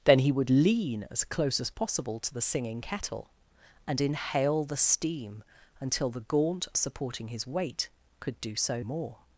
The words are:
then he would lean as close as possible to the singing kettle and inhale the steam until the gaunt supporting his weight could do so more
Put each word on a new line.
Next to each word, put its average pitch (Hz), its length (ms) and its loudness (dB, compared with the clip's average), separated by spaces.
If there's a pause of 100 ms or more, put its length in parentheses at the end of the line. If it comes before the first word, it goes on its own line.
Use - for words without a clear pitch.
then 135 140 10
he 135 120 4
would 131 180 0
lean 143 640 4
as - 120 -2
close 143 360 0
as 123 100 -4
possible 127 500 -4
to - 140 -6
the 120 80 -4
singing 117 400 0
kettle - 480 -8 (560)
and 139 160 -2
inhale 147 640 0
the 143 120 -6
steam 117 680 0 (360)
until 135 300 -2
the 120 120 -6
gaunt 156 520 0
supporting 123 540 -6
his 117 180 -8
weight 147 420 -4 (320)
could - 200 -6
do 107 160 -6
so 120 260 -2
more 131 420 -8 (140)